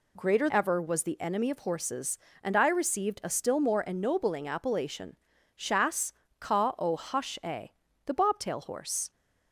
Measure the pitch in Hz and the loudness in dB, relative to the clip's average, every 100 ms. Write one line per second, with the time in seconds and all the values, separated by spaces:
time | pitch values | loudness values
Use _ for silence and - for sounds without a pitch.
0 | _ - 185 214 302 208 196 175 160 165 | _ -4 2 4 4 4 4 0 0 -2
1 | - - 170 196 240 277 - 170 - 123 | -2 -4 -2 0 -2 -2 -4 -4 -4 -6
2 | 131 - - - - 208 277 359 - 208 | -6 -8 -12 -8 0 4 4 4 0 -2
3 | 196 202 - - 240 285 269 208 196 185 | -4 -4 -4 0 2 2 2 2 0 -2
4 | 214 370 233 151 143 156 262 202 143 - | 0 2 0 -2 -4 -4 -2 -2 -2 -6
5 | 92 - _ _ _ - - 202 269 - | -12 -16 _ _ _ -12 0 2 2 0
6 | - _ _ _ - 202 226 - 170 160 | -6 _ _ _ 0 2 2 0 0 0
7 | - 269 - - 170 131 - _ _ _ | -2 -2 -2 -8 -6 -6 -8 _ _ _
8 | - 285 403 415 - 131 - - - - | -4 2 4 2 -2 -4 -6 -10 -6 -6
9 | - _ _ _ _ | -6 _ _ _ _